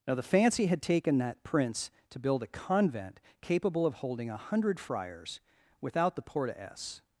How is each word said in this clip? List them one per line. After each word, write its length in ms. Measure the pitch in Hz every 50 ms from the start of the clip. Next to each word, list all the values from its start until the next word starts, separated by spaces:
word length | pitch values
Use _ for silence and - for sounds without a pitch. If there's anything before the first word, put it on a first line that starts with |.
| _
Now 80 | - 131
the 80 | 123 120
fancy 420 | - - 190 220 240 - - 220
had 160 | 170 180 151
taken 360 | - - 180 170 - 165 143
that 260 | 131 127 120 - _ _
Prince 480 | - - 151 131 117 113 - - - _ _ _ _
to 100 | - 135
build 240 | 123 135 135 127 113
a 40 |
convent 720 | - - - - - 185 202 208 170 120 110 95 92 - - _ - _ _
capable 440 | - - 175 175 - 196 160 165 165
of 100 | 156 131
holding 340 | - - 127 127 117 117 117
a 80 | 107
hundred 420 | 110 - - 208 220 214 208 190 156
friars, 600 | - - 127 104 92 90 87 85 82 - - - _ _ _ _ _ _ _ _
without 360 | - 131 - 170 170 180 -
the 60 | -
Porta 380 | - - - 151 135 120 - -
S. 400 | 98 - - - - - - - _ _ _ _